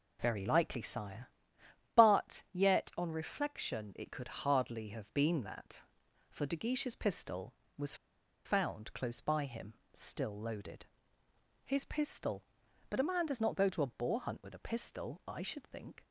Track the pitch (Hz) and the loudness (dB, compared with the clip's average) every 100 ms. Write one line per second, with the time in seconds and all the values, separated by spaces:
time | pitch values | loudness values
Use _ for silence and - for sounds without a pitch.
0 | _ - 123 107 98 147 113 123 - 117 | _ -2 0 0 4 4 4 -2 -2 -2
1 | 101 104 127 _ _ _ - - _ - | -4 -10 -14 _ _ _ -20 -20 _ 8
2 | 220 202 - - - 180 196 190 - - | 8 8 2 -4 -2 2 4 4 2 -4
3 | 175 160 156 - 294 - - 110 107 - | -2 -2 -6 -4 -4 -4 -4 -4 -6 -8
4 | 104 - - - 139 139 127 113 110 113 | -10 -8 -8 -4 2 4 2 -4 -6 -8
5 | 101 - 147 170 98 - - - - _ | -2 2 4 2 -2 -8 -12 -16 -16 _
6 | _ _ _ - 143 160 226 262 247 - | _ _ _ -6 -4 -2 -2 0 -2 0
7 | 214 - - 90 104 _ _ - 143 - | 0 0 -4 -6 -8 _ _ -6 -4 -4
8 | _ _ _ _ - 202 151 85 110 - | _ _ _ _ -2 0 0 -4 -10 -4
9 | 120 120 - 156 143 120 104 - _ - | -4 -2 0 0 -2 -6 -10 -14 _ -4
10 | - - 120 104 113 107 - 107 - _ | -4 -2 -2 -2 -4 -4 -6 -12 -16 _
11 | _ _ _ _ _ _ - 269 - - | _ _ _ _ _ _ -2 -2 0 -2
12 | 294 - - 101 _ _ _ _ - 208 | -2 0 -2 -4 _ _ _ _ -4 0
13 | 294 370 320 269 220 160 196 185 135 - | 2 2 2 2 2 4 2 2 -2 0
14 | 123 233 - - 98 - - 233 - - | -2 0 -2 -6 -10 -12 -4 -2 -2 -4
15 | 90 165 - - 196 285 - - 170 - | -6 -6 -8 -4 -4 -6 -10 -12 -12 -16
16 | _ | _